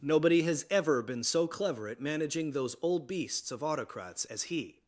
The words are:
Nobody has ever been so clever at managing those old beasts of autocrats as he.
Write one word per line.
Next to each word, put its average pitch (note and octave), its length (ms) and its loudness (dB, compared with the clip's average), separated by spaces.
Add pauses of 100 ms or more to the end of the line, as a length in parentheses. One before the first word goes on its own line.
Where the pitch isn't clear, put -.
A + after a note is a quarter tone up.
Nobody D#3+ 400 6
has D#3+ 280 0
ever D3+ 320 4
been A#2+ 200 -4
so E3 220 2
clever E3 420 -4
at A2+ 140 -8
managing D#3 500 -2
those C3 300 -2
old F3 240 0
beasts - 460 -6
of B2 100 -8
autocrats A#2+ 640 -4
as - 220 -6
he. C#3+ 320 -6 (120)